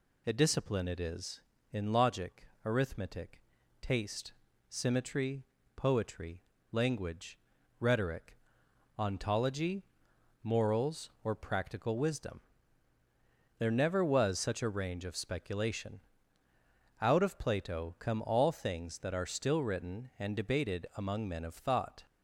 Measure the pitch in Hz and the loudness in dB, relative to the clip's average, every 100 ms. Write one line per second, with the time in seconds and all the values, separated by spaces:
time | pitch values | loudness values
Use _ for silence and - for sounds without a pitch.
0 | _ _ - 113 156 - - 101 90 87 | _ _ -4 4 4 4 0 -2 0 -2
1 | 85 87 - - _ _ _ 107 104 113 | -2 -4 -8 -12 _ _ _ -4 2 4
2 | 123 98 87 - - _ 110 120 135 - | 4 2 -8 -10 -20 _ -2 0 0 -2
3 | 92 90 85 - _ _ _ _ - 127 | -6 -8 -12 -16 _ _ _ _ -2 0
4 | 104 - - - _ _ _ - 127 123 | 0 -10 -12 -20 _ _ _ -2 0 0
5 | - 143 131 139 - _ _ - 135 127 | 0 -2 -2 -4 -12 _ _ 0 2 2
6 | 101 - 82 85 _ _ _ 113 123 117 | 0 -6 -10 -10 _ _ _ 0 2 0
7 | 87 82 - - _ _ _ _ 117 120 | -4 -6 -14 -18 _ _ _ _ 4 4
8 | 90 82 - - _ _ _ _ _ - | 2 -4 -12 -20 _ _ _ _ _ -4
9 | 104 95 - 107 131 135 165 196 - _ | -2 0 2 4 2 0 -2 -2 -8 _
10 | _ _ _ _ 107 113 107 110 139 160 | _ _ _ _ 2 4 6 4 2 -2
11 | - _ 110 107 - 98 - 104 113 113 | -14 _ -4 -4 -2 -2 -2 -6 -2 0
12 | 151 147 - - _ _ _ _ _ _ | 0 -2 -8 -12 _ _ _ _ _ _
13 | _ _ _ _ _ _ 113 113 156 190 | _ _ _ _ _ _ 2 4 2 2
14 | 170 135 104 92 - 113 117 101 95 87 | 4 4 4 2 -2 0 -2 -2 -4 -4
15 | 90 - - 87 - 101 110 101 104 101 | -6 -8 -6 -8 -4 -2 -2 -2 -10 -14
16 | _ _ _ _ _ _ _ _ _ _ | _ _ _ _ _ _ _ _ _ _
17 | 113 160 196 - 135 101 - 82 82 - | 4 4 4 0 0 0 0 -4 -4 -6
18 | - 110 104 113 151 - 110 85 85 - | -2 -2 2 4 4 2 -4 -4 -8 -8
19 | 98 92 90 - 131 156 123 92 87 98 | -4 -2 -4 -2 0 2 0 -2 -4 -8
20 | 127 - 101 107 101 135 127 90 - - | -10 -8 -4 -4 0 0 0 -2 -4 -6
21 | 98 104 104 82 85 - - 123 - - | -2 -2 -2 -4 -6 -6 0 0 -2 -12
22 | - _ | -20 _